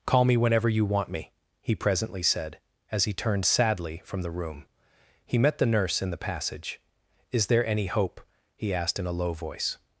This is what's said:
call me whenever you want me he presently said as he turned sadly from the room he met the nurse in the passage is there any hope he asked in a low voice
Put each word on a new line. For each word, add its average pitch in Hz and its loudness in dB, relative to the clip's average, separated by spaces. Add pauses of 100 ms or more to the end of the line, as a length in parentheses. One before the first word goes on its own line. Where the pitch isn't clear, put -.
call 127 4
me 123 4
whenever 113 4
you 107 2
want 101 0
me 82 -6 (300)
he 113 0
presently 95 0
said 80 -2 (320)
as 107 0
he 104 -4
turned 101 0
sadly 90 0
from - -6
the 87 -4
room 80 -6 (600)
he - 0
met 131 4
the 135 4
nurse 107 2
in 95 -2
the 87 -4
passage - -6 (500)
is 113 0
there 120 4
any 107 0
hope 95 -2 (340)
he 101 -2
asked 87 -2
in 92 -2
a 87 -2
low 87 -2
voice 80 -6 (240)